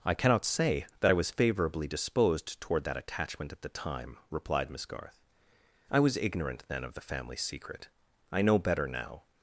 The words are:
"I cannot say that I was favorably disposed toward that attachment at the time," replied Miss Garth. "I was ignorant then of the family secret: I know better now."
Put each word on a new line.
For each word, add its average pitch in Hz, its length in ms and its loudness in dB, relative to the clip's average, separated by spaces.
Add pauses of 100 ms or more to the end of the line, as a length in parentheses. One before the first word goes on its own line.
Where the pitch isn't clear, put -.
"I 87 120 0
cannot 123 300 4
say 127 420 0 (140)
that 92 100 6
I 92 40 8
was 85 180 2
favorably 82 580 2
disposed 82 720 0
toward 78 240 0
that 69 120 -4
attachment - 540 -8
at - 120 -14
the 73 60 -8
time," 65 480 -8 (140)
replied 71 400 -2
Miss 67 140 -10
Garth. - 300 -12 (760)
"I 139 80 4
was 143 180 4
ignorant 80 520 -2
then 65 160 -6
of 62 100 -10
the - 60 -12
family 62 360 -8
secret: - 520 -10 (420)
I 92 100 0
know 107 180 6
better 82 280 0
now." 62 360 -8 (200)